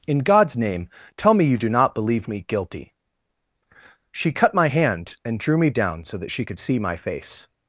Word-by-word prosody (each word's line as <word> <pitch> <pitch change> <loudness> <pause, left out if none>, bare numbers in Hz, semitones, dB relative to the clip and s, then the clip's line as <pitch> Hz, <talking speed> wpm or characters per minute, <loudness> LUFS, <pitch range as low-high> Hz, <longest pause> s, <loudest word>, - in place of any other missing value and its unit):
In 145 -2 +1
God's 200 -1 +4
name, 95 -6 -3 0.3
tell 215 +1 +5
me 180 -5 +4
you 130 -4 +2
do 115 0 -2
not 125 +4 +3
believe 115 +1 -2
me 105 -3 -7
guilty!" - - -6 1.2
She 165 - -1
cut 225 - +2
my 175 -3 +5
hand 135 - 0
and 115 -2 -4
drew 155 +9 +1
me 160 -2 +3
down 90 -10 -2
so - - -8
that - - -9
she - - -3
could - - -8
see 130 -2 -1
my 85 -6 -4
face. - - -9
125 Hz, 205 wpm, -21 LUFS, 105-160 Hz, 1.2 s, tell